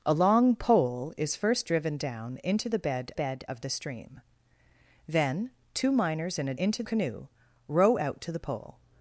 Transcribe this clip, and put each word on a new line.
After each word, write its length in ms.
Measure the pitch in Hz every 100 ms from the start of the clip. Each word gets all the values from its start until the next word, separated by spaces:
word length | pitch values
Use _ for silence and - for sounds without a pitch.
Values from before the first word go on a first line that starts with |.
A 100 | -
long 400 | 156 185 226 254
pole 580 | 233 - 220 123 123 143
is 200 | - 151
first 320 | - 208 - -
driven 280 | 165 156
down 440 | 147 143 117 113 127
into 260 | - 208 233
the 100 | 220
bed 320 | 151 127 127
bed 300 | - 139 131 -
of 140 | 123
the 80 | 139
stream. 520 | - - 120 - 131 _ _ _ _ _ _ _ _ -
Then 440 | 160 143 147 247 _ _
two 180 | - 262
miners 460 | 269 175 156 175 170
in 100 | 135
a 60 | 131
into 260 | 190 214
canoe 420 | 220 220 156 101 135 _ _ _ -
row 320 | 151 202 240
out 220 | 147 -
to 120 | -
the 60 | 165
pole. 400 | - 113 - - _ _